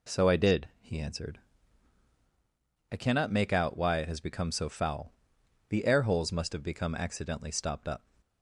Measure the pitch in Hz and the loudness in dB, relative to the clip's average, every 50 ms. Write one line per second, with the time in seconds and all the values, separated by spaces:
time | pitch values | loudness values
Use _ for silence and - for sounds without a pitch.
0 | _ - - - 92 92 90 82 92 98 92 78 73 - _ _ _ - 87 78 | _ -6 2 4 6 6 6 6 6 6 4 4 0 -8 _ _ _ -8 -8 -6
1 | 76 73 - - 64 - - - _ _ _ _ _ _ _ _ _ _ _ _ | -6 -6 -8 -8 -10 -10 -10 -14 _ _ _ _ _ _ _ _ _ _ _ _
2 | _ _ _ _ _ _ _ _ _ _ _ _ _ _ _ _ _ _ - - | _ _ _ _ _ _ _ _ _ _ _ _ _ _ _ _ _ _ -12 -2
3 | - 123 123 143 156 123 98 104 101 - 98 90 85 76 - - 85 87 82 80 | 0 2 2 2 2 2 2 2 2 4 2 2 2 0 0 0 2 2 2 2
4 | 78 80 82 78 - 82 - - 87 82 - - 85 73 - - 87 80 76 73 | 0 -2 -6 -6 -6 -8 -4 -2 -4 -2 -2 -4 -6 -6 -4 -2 -2 -2 -2 -4
5 | - - _ _ _ _ _ _ _ _ _ _ _ _ 107 107 - 117 131 143 | -10 -14 _ _ _ _ _ _ _ _ _ _ _ _ -4 0 2 4 4 4
6 | 131 110 92 85 82 85 87 82 80 - - 80 73 87 80 - 90 82 82 - | 4 4 2 2 2 0 -2 -2 -4 -4 -6 -6 -6 -6 -6 -4 -4 -4 -2 -4
7 | 87 87 - - 80 87 82 71 71 76 - - - 82 73 - _ 80 73 - | -4 -6 -6 -8 -6 -6 -6 -6 -6 -6 -6 -4 -4 -4 -6 -4 _ -8 -8 -8
8 | _ _ _ _ _ _ _ _ | _ _ _ _ _ _ _ _